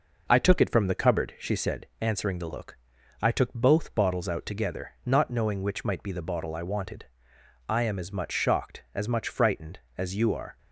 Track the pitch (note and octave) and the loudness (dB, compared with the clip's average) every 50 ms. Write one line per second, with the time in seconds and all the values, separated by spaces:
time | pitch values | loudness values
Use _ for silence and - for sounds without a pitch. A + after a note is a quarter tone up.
0 | _ _ _ _ _ - B2 C3 - - - - A#2 - - A#2 G#2 F#2 F#2 - | _ _ _ _ _ 4 4 6 8 6 6 6 6 4 4 2 2 2 -2 4
1 | - B2+ A2 F2+ C2 A1 - - - - A2 - - F#2 D2 A#1 - _ _ _ | 4 4 4 4 -2 -4 -8 -14 -4 -4 -4 -2 -2 -4 -4 -4 -10 _ _ _
2 | A2+ A#2 G#2+ - - G2+ F2+ F2 F2 D#2+ D#2 A#1+ - - - _ _ _ _ _ | -2 -2 -2 -2 -2 -4 -4 -4 -6 -6 -8 -10 -12 -14 -20 _ _ _ _ _
3 | _ _ _ _ - A#2 - - B2+ - - A2+ A#2 C3 D#3 D#3+ - - - - | _ _ _ _ 0 0 2 2 0 0 0 2 4 6 6 4 2 -2 0 0
4 | G2+ F#2 F2+ F2+ F2+ - A#2+ - - - G#2+ G2 G#2+ F2+ D#2+ B1+ C2+ - _ _ | 2 2 0 -2 -4 -4 -4 -4 -4 -6 -6 -4 -4 -4 -4 -8 -12 -12 _ _
5 | _ A#2+ C3 C#3 D3+ - B2 A#2+ A2 G#2+ G2+ G2 F#2+ G2+ - - - G#2+ G2 - | _ 0 2 2 2 2 0 0 0 0 0 0 -2 -2 -4 -2 -4 -4 -4 -2
6 | _ G2+ F2+ F2 E2 F2 F2+ E2 D#2+ D#2+ D#2+ E2 F2 F2+ G2+ G#2 F#2+ - G2+ G#2 | _ -6 -6 -6 -4 -4 -4 -4 -4 -4 -6 -6 -4 -4 -4 -4 -4 -6 -10 -14
7 | - _ _ _ _ _ _ - _ - _ _ _ - G#2+ A#2 A#2+ A2 G2+ F#2+ | -14 _ _ _ _ _ _ -20 _ -20 _ _ _ -2 -2 0 0 0 -2 -4
8 | F2 F#2+ F#2+ G2 F2 - - - - B2+ A2 D2 - - - - - _ _ - | -6 -6 -6 -6 -6 -4 -4 -2 0 0 0 0 -2 -8 -18 -20 -20 _ _ -6
9 | G#2 A2 A#2+ A#2 - - - - A#2+ A2 - - D#2+ D#2 - - _ _ _ - | -2 -2 -2 -2 -2 -4 0 2 2 2 2 -2 -8 -12 -12 -14 _ _ _ -6
10 | F#2+ F2+ F#2+ G2+ A2+ A2 E2+ C2 A1 G1+ - _ _ _ | -6 -4 0 0 0 0 0 -2 -6 -12 -16 _ _ _